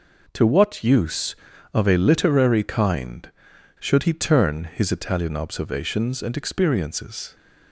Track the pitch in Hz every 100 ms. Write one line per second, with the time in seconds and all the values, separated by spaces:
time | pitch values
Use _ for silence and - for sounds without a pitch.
0 | _ _ _ - 113 151 208 - 113 131
1 | 80 - - - - - - - 101 90
2 | 98 160 175 143 127 113 104 - 104 80
3 | 62 58 - _ _ _ _ _ - 139
4 | 165 160 - 151 85 76 78 - 101 87
5 | - 90 85 76 80 - 78 71 76 110
6 | 117 127 113 123 - - 175 117 78 -
7 | - - - _ _ _ _